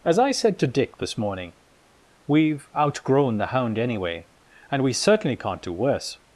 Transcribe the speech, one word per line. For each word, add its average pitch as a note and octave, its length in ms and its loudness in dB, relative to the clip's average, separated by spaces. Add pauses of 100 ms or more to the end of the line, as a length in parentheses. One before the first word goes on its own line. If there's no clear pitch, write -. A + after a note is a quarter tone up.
As E3+ 140 2
I C4 140 4
said A3 280 0
to D#3 80 2
Dick B2 300 -2
this - 180 -8
morning, F#2+ 380 -6 (720)
we've D#3 500 2
outgrown C#3 640 2
the G2+ 100 -2
hound A#2+ 300 -2
anyway, F#2+ 500 -4 (440)
and C#3 100 0
we C3 120 2
certainly F#3+ 420 2
can't F#2 260 -6
do F#2 100 -10
worse! A#2+ 460 -2 (180)